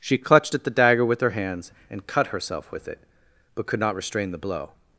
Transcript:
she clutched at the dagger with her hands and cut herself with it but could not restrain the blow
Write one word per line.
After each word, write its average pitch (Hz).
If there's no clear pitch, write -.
she -
clutched -
at 143
the 135
dagger 120
with 117
her 120
hands 95
and 104
cut -
herself -
with -
it -
but 113
could 110
not 107
restrain 95
the 85
blow 82